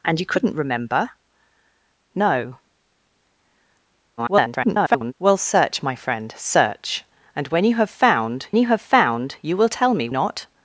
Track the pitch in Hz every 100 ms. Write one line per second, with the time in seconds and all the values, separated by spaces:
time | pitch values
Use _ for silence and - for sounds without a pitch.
0 | - 160 185 277 262 156 139 120 117 131
1 | 240 _ _ _ _ _ _ _ _ _
2 | _ 180 202 131 120 123 _ _ _ _
3 | _ _ _ _ _ _ _ _ _ _
4 | _ - 117 185 120 120 156 208 180 139
5 | 117 - 190 196 - 190 147 - 143 123
6 | - 113 110 - - 170 110 - - -
7 | _ _ _ - 135 170 214 233 208 -
8 | 247 135 113 123 - 214 240 220 - -
9 | 127 117 135 - 147 185 226 - 254 208
10 | 117 131 143 - - _